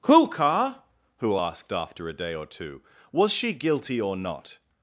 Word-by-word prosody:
Who 310 Hz, +3 st, +10 dB
car! 245 Hz, -, +1 dB, 0.4 s
Who 110 Hz, -4 st, 0 dB
asked 85 Hz, -3 st, -3 dB
after 85 Hz, -, -5 dB
a -, -, -7 dB
day 85 Hz, +3 st, -6 dB
or 75 Hz, -1 st, -8 dB
two? 70 Hz, -2 st, -13 dB, 0.3 s
Was 210 Hz, 0 st, +4 dB
she 230 Hz, +2 st, +2 dB
guilty 140 Hz, -, -1 dB
or 95 Hz, -2 st, -2 dB
not? 95 Hz, 0 st, -8 dB
125 Hz, 175 wpm, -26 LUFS, -, 0.4 s, Who